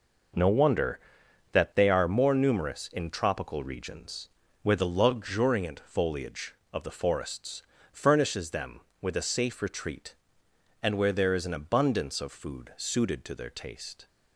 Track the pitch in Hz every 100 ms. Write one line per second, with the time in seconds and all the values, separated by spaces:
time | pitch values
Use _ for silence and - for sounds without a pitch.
0 | _ _ _ 82 92 113 147 92 65 -
1 | - _ _ _ _ 98 85 - 101 92
2 | 87 107 135 135 135 107 76 65 - -
3 | 85 - 107 95 90 78 67 64 - -
4 | - - - _ _ _ 104 95 92 87
5 | 120 123 98 98 127 117 85 76 - -
6 | 85 73 60 58 - _ _ 92 - -
7 | 90 76 - - - - _ _ - -
8 | 143 151 135 101 80 82 65 58 _ _
9 | 95 85 - - 123 - 101 - - 67
10 | - _ _ _ _ _ _ _ 110 101
11 | 101 95 95 92 87 82 73 120 143 104
12 | 71 - 69 - - 65 60 - - 123
13 | 110 71 - 80 62 - 65 57 - -
14 | - _ _